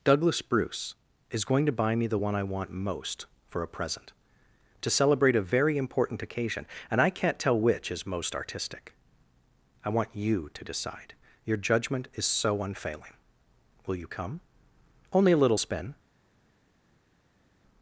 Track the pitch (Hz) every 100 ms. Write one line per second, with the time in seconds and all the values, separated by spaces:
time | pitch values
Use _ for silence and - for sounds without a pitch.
0 | - 143 165 - - 117 82 - - -
1 | _ _ _ 113 - 135 151 117 110 113
2 | 113 107 104 104 98 95 95 90 98 80
3 | - - - _ _ 87 82 - 82 -
4 | - _ _ _ _ _ _ _ - -
5 | 143 139 135 120 95 127 151 147 131 -
6 | 120 120 107 - 113 - - - - 117
7 | 160 - 175 - 139 117 117 101 - 85
8 | - 87 - 73 - - - - - _
9 | _ _ _ _ _ _ _ _ 107 110
10 | 104 104 107 104 73 - 67 69 - -
11 | - - _ _ - 107 98 117 120 131
12 | 127 - - - 110 104 98 95 - 76
13 | - - _ _ _ _ _ _ - 92
14 | 82 - 92 160 _ _ _ _ _ _
15 | _ 185 190 165 131 107 - 90 95 147
16 | _ _ _ _ _ _ _ _ _ _
17 | _ _ _ _ _ _ _ _